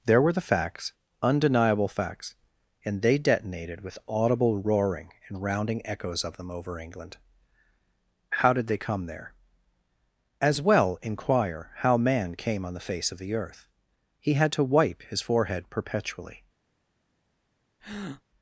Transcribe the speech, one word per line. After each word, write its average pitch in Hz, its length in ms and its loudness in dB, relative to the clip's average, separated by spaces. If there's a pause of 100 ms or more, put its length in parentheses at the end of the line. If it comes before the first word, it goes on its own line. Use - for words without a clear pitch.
There 117 140 8
were 165 120 4
the 180 160 -4
facts; - 440 -2 (280)
undeniable 120 680 4
facts; - 460 -6 (500)
and 101 200 -2
they 131 160 4
detonated 90 640 -2
with 92 260 -12
audible 117 500 2
roaring 98 540 0 (160)
and 95 160 -8
rounding 107 420 -2
echoes 92 380 -4
of 85 140 -6
them 90 120 -10
over 87 300 -8
England. 82 380 -14 (1120)
How - 200 2
did 123 140 -2
they 110 140 -2
come 98 260 -4
there? 82 300 -12 (1040)
As 147 180 4
well 143 440 4
inquire 104 720 -2
how 127 220 4
man 117 360 0
came 98 320 -4
on 90 80 -6
the 87 140 -10
face 87 240 -2
of 87 80 -14
the 95 160 -4
earth. 101 320 -8 (520)
He 147 140 0
had 147 200 2
to 151 100 2
wipe 131 400 2
his - 180 -6
forehead 101 480 0
perpetually. - 760 -8 (2000)